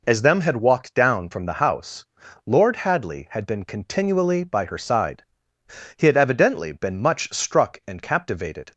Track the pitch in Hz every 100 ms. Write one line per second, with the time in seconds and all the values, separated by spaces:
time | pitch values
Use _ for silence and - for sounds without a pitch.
0 | - 113 127 190 165 120 120 127 - -
1 | 123 110 87 98 87 82 143 73 - -
2 | _ _ - - - 127 220 233 196 175
3 | 95 71 73 110 101 104 95 107 95 -
4 | 196 185 180 180 180 101 - 85 - 117
5 | 82 67 _ _ _ _ _ - - _
6 | 156 139 135 120 214 233 80 73 98 92
7 | 135 156 - - - 160 117 - - 92
8 | - 160 175 90 85 76 -